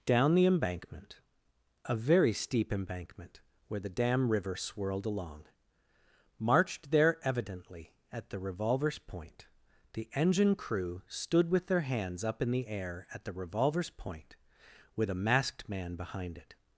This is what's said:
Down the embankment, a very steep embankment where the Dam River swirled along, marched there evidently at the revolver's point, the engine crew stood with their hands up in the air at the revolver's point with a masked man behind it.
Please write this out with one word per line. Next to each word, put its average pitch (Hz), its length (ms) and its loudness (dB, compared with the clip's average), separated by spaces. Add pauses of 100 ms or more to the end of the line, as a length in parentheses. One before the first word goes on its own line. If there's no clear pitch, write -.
Down 131 260 6
the 180 140 6
embankment, 90 720 -2 (640)
a 127 100 0
very 127 380 4
steep - 400 -2
embankment 90 680 -8 (260)
where 104 120 -4
the 95 100 -6
Dam 123 400 2
River 98 260 0
swirled 98 500 -4
along, 87 400 -6 (920)
marched 139 500 2
there 156 340 6
evidently 95 680 -6 (180)
at 120 200 -10
the 98 80 -6
revolver's 110 580 -2
point, - 480 -14 (480)
the 113 220 -8
engine 185 400 4
crew 92 520 -4
stood 170 440 2
with 180 160 0
their 180 160 0
hands 104 420 -2
up 110 180 -4
in 120 100 0
the 127 160 -2
air 92 460 -6
at - 120 -14
the 101 80 -8
revolver's 110 560 -2
point - 480 -12 (580)
with 110 140 0
a 92 120 -4
masked 123 460 0
man 90 300 -6
behind 87 400 -8
it. - 180 -20 (220)